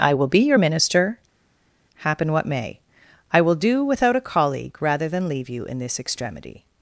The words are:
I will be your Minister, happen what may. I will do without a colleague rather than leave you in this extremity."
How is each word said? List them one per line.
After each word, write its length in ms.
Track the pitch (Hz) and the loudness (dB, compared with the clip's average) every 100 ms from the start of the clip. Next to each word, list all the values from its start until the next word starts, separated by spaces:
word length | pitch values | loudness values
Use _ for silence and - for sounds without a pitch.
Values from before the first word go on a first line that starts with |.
I 120 | 143 | 2
will 100 | 139 | 2
be 140 | 139 185 | 2 4
your 180 | 285 | 4
Minister, 640 | 269 165 160 - 180 185 233 _ _ _ _ _ _ _ _ | 4 4 2 2 2 0 -4 _ _ _ _ _ _ _ _
happen 340 | 156 151 160 | -4 -2 0
what 120 | 156 | 0
may. 360 | - 135 110 - _ _ _ _ _ | -2 -4 -6 -12 _ _ _ _ _
I 100 | 170 | 2
will 120 | 170 | 4
do 320 | 165 208 262 277 | 2 2 2 0
without 300 | 269 247 247 | 2 2 0
a 120 | 247 | 0
colleague 540 | 170 147 131 123 - | 0 2 0 -8 -4
rather 260 | 156 147 160 | -2 0 -2
than 220 | 180 185 | -4 -4
leave 200 | 139 127 | -4 -6
you 160 | 120 - | -8 -8
in 120 | 127 | -8
this 220 | 123 - | -6 -8
extremity." 680 | - - 117 80 - - _ _ | -6 -6 -8 -10 -16 -20 _ _